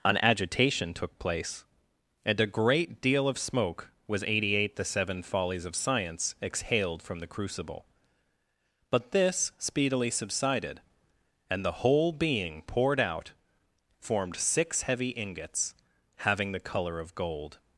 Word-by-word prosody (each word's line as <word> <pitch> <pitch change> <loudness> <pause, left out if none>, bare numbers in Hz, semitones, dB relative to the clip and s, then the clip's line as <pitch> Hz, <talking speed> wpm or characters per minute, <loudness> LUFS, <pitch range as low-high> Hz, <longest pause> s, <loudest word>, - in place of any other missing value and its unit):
An 95 +1 +5
agitation 105 -2 +4
took - - -7
place - - -4 0.6
and 110 0 +2
a 110 - +5
great 125 - +2
deal 140 +1 +4
of 135 - 0
smoke - - -2 0.2
was 105 -2 -2
eighty 110 -1 +3
eight 105 0 +2
THE - - -4
SEVEN 95 -2 -1
FOLLIES 90 0 -2
OF 90 -2 -8
SCIENCE 90 -5 0
exhaled 80 -1 0
from - - -9
the 85 - -10
crucible; 100 +2 -8 1.0
but 125 -1 +1
this 185 -1 +3
speedily 135 -5 +1
subsided, 120 +3 -1 0.7
and 95 +1 -1
the - - -3
whole 150 +7 +5
being 105 - -1
poured 130 +8 +2
out, 125 - -1 0.7
formed 95 -6 -2
six 165 +1 +3
heavy 125 -1 0
ingots, 105 -8 -3 0.4
having 100 -1 +1
the 95 - -5
color 85 -2 -4
of 80 +3 -13
gold. 75 -3 -6
105 Hz, 140 wpm, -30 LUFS, 90-130 Hz, 1.0 s, An